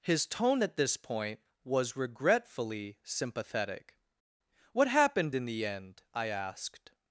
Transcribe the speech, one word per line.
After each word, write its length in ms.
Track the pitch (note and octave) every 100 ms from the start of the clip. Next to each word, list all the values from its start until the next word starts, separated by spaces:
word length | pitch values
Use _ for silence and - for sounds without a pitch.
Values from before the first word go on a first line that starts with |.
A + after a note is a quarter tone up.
His 240 | - D#3+
tone 380 | - - A#3+ C4+
at 140 | G3 -
this 200 | C3+ -
point 420 | - A2+ G#2+ A2 _ _
was 320 | B2+ C3 B2
regretfully 1000 | C3+ B2+ A#2 C#3+ A#3 - - A2+ G#2+ G2+ G2+
sympathetic. 960 | - - B2+ A#2 A2 A2+ G2+ F#2+ - _ _ _ _ _ _ _ _
"'What 140 | A#3 C4+
happened 480 | C#4 C#4+ - D#3
in 120 | C3 A#2+
the 200 | A2 G#2
end?' 380 | G2 F#2+ - _
I 140 | A#2+ A2+
asked. 640 | G2+ F#2+ F#2+ - - - _ _